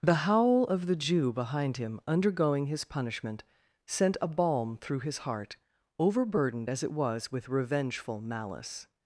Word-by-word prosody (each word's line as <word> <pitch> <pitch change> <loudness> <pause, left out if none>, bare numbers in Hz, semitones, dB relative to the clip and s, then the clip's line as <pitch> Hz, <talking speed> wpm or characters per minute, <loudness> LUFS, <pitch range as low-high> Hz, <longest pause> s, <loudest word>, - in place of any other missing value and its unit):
The 165 -1 +5
howl 240 +5 +6
of 185 -6 0
the 185 - +3
Jew 155 -5 +2
behind 130 +2 -2
him, 110 -4 -6
undergoing 160 -5 +2
his 150 -1 -3
punishment, 115 -5 -5 0.4
sent 190 0 +2
a 170 - 0
balm 150 -9 +1
through 135 +3 -4
his 150 +1 -4
heart, 110 -6 -6 0.4
overburdened 160 - +2
as 130 0 -2
it - - -2
was 120 -7 -2
with 130 0 -6
revengeful 130 -4 -2
malice. 110 -3 -8
140 Hz, 150 wpm, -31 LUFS, 120-170 Hz, 0.4 s, howl